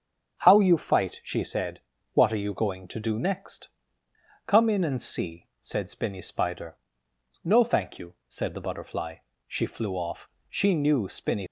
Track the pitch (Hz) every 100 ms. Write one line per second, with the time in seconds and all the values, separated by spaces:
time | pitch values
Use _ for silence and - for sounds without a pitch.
0 | _ _ _ _ 175 208 190 170 - 127
1 | 95 - - 117 92 107 90 87 _ _
2 | _ - 120 110 101 95 107 92 92 113
3 | 110 110 165 185 - - - _ _ _
4 | _ _ _ _ - 214 226 202 165 131
5 | - - 90 82 _ _ - 113 95 -
6 | 113 95 - - 90 90 85 - _ _
7 | _ _ _ _ 165 226 233 120 92 -
8 | 87 _ _ - 101 87 92 90 85 92
9 | 82 82 _ _ _ - 117 - 107 92
10 | 85 85 - _ _ - 202 165 147 143
11 | 95 - - 110 95